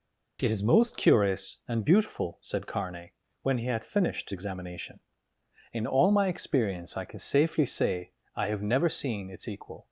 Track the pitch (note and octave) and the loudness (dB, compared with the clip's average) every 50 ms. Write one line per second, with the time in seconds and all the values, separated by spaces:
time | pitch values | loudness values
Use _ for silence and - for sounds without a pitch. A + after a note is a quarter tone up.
0 | _ _ _ _ _ _ _ - - A2 A2 G2 G2+ A2 C#3 G#3+ A#3+ - - - | _ _ _ _ _ _ _ -2 0 0 0 2 2 4 4 4 4 2 -2 2
1 | - E3+ C3+ A2 G2+ G2 F#2+ - - - - _ _ - A#2 A#2 G#2 B2+ F3 G#3+ | 4 6 6 6 6 2 0 -2 -4 -8 -8 _ _ -4 -2 -2 4 4 4 4
2 | G#3 - - - G2 E2+ - _ - - - G2+ G#2+ - - G#2+ F#2+ F2+ F2+ F2 | 4 0 -4 -4 -4 -4 -4 _ -6 -4 -4 -4 -4 -4 -4 -4 -4 -4 -6 -10
3 | F2 F2 _ _ _ _ _ _ _ C3+ C3 A#2+ A#2 B2+ A#2+ A2+ - - - G3+ | -12 -14 _ _ _ _ _ _ _ 0 0 0 0 -2 -2 -4 -4 -2 0 0
4 | F#3 B2+ A2 - - - G2+ F2+ F#2 G2+ F#2+ F#2 F2+ F2+ F2 E2+ - - - - | 0 0 -2 -6 -6 -6 -6 -6 -4 -6 -6 -6 -6 -8 -8 -8 -10 -12 -14 -20
5 | _ _ _ _ _ _ _ _ _ _ _ _ _ _ - A#2 A2 B2 - C3 | _ _ _ _ _ _ _ _ _ _ _ _ _ _ -4 -4 -2 0 2 4
6 | D3+ G3+ G#3 G3+ G3 F#3+ F3+ - - - - C3+ A2 G2+ F#2 F2 F2 - - F#2+ | 4 4 4 4 2 0 -2 -4 -4 0 2 2 2 2 -2 -6 -6 -6 -6 -6
7 | F#2 - - - - - - C#3 D#3 D#3+ - - C#3+ - - - C3 G#2+ F#2 F2+ | -6 -6 -8 -6 -4 2 4 2 2 4 2 0 0 0 2 0 0 0 0 -4
8 | F2+ _ _ _ _ _ _ A2 G#2 G2+ G#2+ G2+ G#2 G#2 A#2 C3+ D#3+ D#3+ - - | -6 _ _ _ _ _ _ -4 -2 -2 -2 -2 0 0 2 2 2 2 2 0
9 | - C3+ A2 G2+ F#2+ F#2+ F#2+ - - A2+ G2+ - - - E2 E2 - _ | 0 0 -4 -4 -6 -10 -8 -8 -6 -6 -6 -8 -10 -12 -14 -14 -14 _